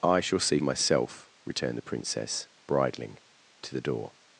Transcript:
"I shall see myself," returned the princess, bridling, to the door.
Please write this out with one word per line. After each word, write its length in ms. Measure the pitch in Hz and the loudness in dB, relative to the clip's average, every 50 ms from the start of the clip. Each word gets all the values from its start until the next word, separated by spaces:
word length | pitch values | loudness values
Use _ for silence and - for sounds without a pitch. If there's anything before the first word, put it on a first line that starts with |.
| - | 6
"I 160 | 85 90 90 | 6 4 4
shall 200 | 90 - 95 90 | 4 2 0 2
see 200 | - - 76 73 73 | 2 2 2 2 2
myself," 640 | 67 65 - - - 80 65 60 - - - - - - - - | 2 0 0 2 4 4 4 2 0 -6 -18 -20 -20 -20 -14 -12
returned 320 | - - - 69 64 60 | -8 -6 -2 -2 -2 -4
the 60 | 58 - | -4 -6
princess, 640 | - - 57 - - - 55 55 - - - - - _ _ - | -6 -6 -6 -4 -4 -4 -4 -4 -4 -6 -6 -8 -10 _ _ -4
bridling, 520 | - 71 69 67 62 - - 58 52 50 - _ _ _ _ _ _ _ _ | 0 2 2 2 2 0 -4 -10 -10 -12 -16 _ _ _ _ _ _ _ _
to 120 | - - - | -14 -8 -6
the 60 | 65 | -4
door. 320 | 64 71 64 57 52 50 - _ _ _ _ | -2 -2 -2 -2 -4 -8 -12 _ _ _ _